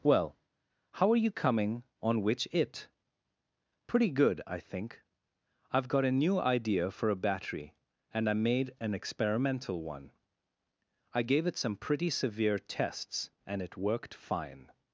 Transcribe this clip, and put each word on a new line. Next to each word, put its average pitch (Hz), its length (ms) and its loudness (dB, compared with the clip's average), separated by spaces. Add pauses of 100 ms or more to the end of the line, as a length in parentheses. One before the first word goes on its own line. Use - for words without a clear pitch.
Well, 98 320 4 (580)
how 202 180 4
are 226 40 4
you 220 160 2
coming 117 520 0 (180)
on 113 200 2
which 107 300 0
it?" - 360 -2 (1000)
"Pretty 233 240 2
good, 131 380 2
I 90 120 -6
think. - 420 -10 (720)
I've 131 160 0
got 135 180 2
a 131 60 2
new 165 280 2
idea 107 500 2
for 107 200 0
a 101 60 2
battery, 92 580 -4 (400)
and 110 160 0
I 107 40 2
made 120 460 0
an 107 140 -2
experimental 113 880 -2
one. 69 300 -10 (1000)
I 120 80 2
gave 139 240 2
it 175 120 -2
some 107 180 -2
pretty 151 340 -2
severe 107 480 0
tests, - 720 -6 (160)
and 98 160 -6
it 90 140 -8
worked 101 380 -2
fine." 69 580 -8 (220)